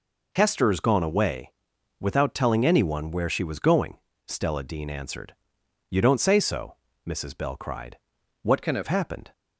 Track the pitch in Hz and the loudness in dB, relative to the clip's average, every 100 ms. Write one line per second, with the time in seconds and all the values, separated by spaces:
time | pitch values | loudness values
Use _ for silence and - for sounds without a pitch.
0 | _ _ _ - 208 - 120 87 117 101 | _ _ _ 0 0 4 2 2 2 2
1 | 80 87 101 65 65 _ _ _ _ _ | 2 2 0 -2 -12 _ _ _ _ _
2 | 98 135 143 - 123 113 131 175 85 76 | -2 0 0 2 2 4 4 4 2 -2
3 | 80 87 85 - 82 78 165 165 - - | -4 -4 -2 -2 -4 -2 2 2 0 -10
4 | _ _ - - 82 76 67 78 73 71 | _ _ -14 -4 -2 -2 -4 -8 -6 -8
5 | 69 - 50 _ _ _ _ _ _ 90 | -8 -12 -14 _ _ _ _ _ _ 2
6 | 117 135 - 208 - 65 53 - _ _ | 4 4 4 2 2 -6 -8 -16 _ _
7 | - 80 71 - 69 67 - 60 60 - | -8 -8 -8 -8 -8 -6 -8 -8 -10 -18
8 | _ _ _ _ 101 135 - 123 - 190 | _ _ _ _ 0 0 0 -4 -2 -2
9 | 175 - - _ _ | -2 -8 -10 _ _